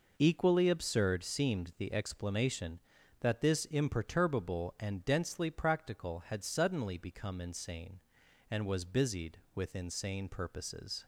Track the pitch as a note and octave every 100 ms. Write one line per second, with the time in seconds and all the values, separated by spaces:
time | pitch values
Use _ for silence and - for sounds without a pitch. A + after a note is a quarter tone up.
0 | _ _ D#3 E3+ F3+ F3 F3+ E3+ - A#2+
1 | F#2+ F#2 - - C#3 G2 F2 - G2 G#2
2 | - - G#2 G#2 B2+ - E2 E2+ _ _
3 | _ _ A#2+ A2+ D3+ D#3 - D3 D3 A#2+
4 | - E3+ F3 C3+ F2 F2 F2 - G#2 G2
5 | - D3 E3+ - E3 - D#3+ D#3+ - G#2
6 | F2+ E2+ - G#2+ - - F3+ F3+ G#2 F2
7 | F#2 - G2+ F#2 F2 E2+ - E2 F2 F#2
8 | _ _ _ _ _ G#2+ G2+ F#2+ F2 B2
9 | C3+ F#2+ E2 - _ - F#2 F#2+ F2+ -
10 | G2+ G2 F#2+ - F2 E2 - E2 F2 -